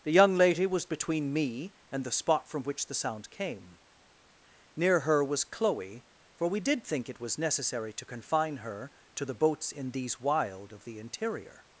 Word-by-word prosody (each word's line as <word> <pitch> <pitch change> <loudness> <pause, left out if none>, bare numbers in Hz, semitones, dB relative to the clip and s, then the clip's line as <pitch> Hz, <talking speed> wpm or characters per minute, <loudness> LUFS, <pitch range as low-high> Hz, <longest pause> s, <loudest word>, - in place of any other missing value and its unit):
The 155 - -2
young 190 +2 +9
lady 180 0 +6
was 185 -2 0
between 155 -3 -2
me 150 - -2 0.2
and 135 -1 -3
the 125 - -7
spot 155 +5 +2
from 150 -4 -5
which 140 +1 -3
the - - -9
sound 110 -5 -3
came. 90 - -8 1.0
Near 175 +1 +4
her 150 -1 +4
was 145 0 +1
Chloe, 125 - -2 0.3
for 170 - 0
we 200 +4 -1
did 275 +1 +1
think 135 -7 -3
it 130 - -11
was 120 -1 -2
necessary 130 -8 0
to - - -8
confine 150 +5 -1
her 115 +2 -10 0.2
to 140 - -3
the 130 -2 -6
boats 155 0 +2
in 135 -3 -7
these 130 -1 -4
wild 110 -8 -1
of 105 -1 -18
the 115 -2 -11
interior. 220 - -7
145 Hz, 190 wpm, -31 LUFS, 120-170 Hz, 1.0 s, young